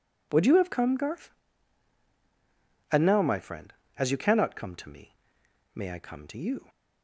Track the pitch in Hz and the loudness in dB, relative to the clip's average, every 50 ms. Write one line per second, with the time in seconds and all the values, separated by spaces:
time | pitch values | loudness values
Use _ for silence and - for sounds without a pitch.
0 | _ _ _ _ _ _ - 151 175 240 311 370 349 - - - 240 247 262 262 | _ _ _ _ _ _ 0 2 6 6 6 6 4 2 0 0 0 0 0 0
1 | 277 285 339 - - - _ _ _ _ _ _ _ _ _ _ _ _ _ _ | -2 -4 -6 -8 -12 -20 _ _ _ _ _ _ _ _ _ _ _ _ _ _
2 | _ _ _ _ _ _ _ _ _ _ _ _ _ _ _ _ _ _ - 147 | _ _ _ _ _ _ _ _ _ _ _ _ _ _ _ _ _ _ 0 2
3 | 156 185 202 214 185 139 104 92 - - 87 80 85 92 - _ _ _ _ - | 4 4 4 4 2 2 0 -2 -4 -10 -14 -14 -14 -20 -20 _ _ _ _ -4
4 | 139 127 135 135 - 202 220 220 170 113 - - - 95 87 - - 76 71 71 | -2 -2 -2 0 2 2 4 4 2 0 -2 -10 -10 -10 -10 -12 -14 -16 -16 -16
5 | 78 _ _ _ _ _ _ _ _ _ _ _ _ _ _ - 101 92 87 87 | -20 _ _ _ _ _ _ _ _ _ _ _ _ _ _ -8 -8 -6 -8 -10
6 | - - 82 73 73 - - 110 156 226 269 - - - _ _ _ _ _ _ | -12 -14 -16 -14 -14 -14 -12 -8 -6 -6 -6 -8 -10 -18 _ _ _ _ _ _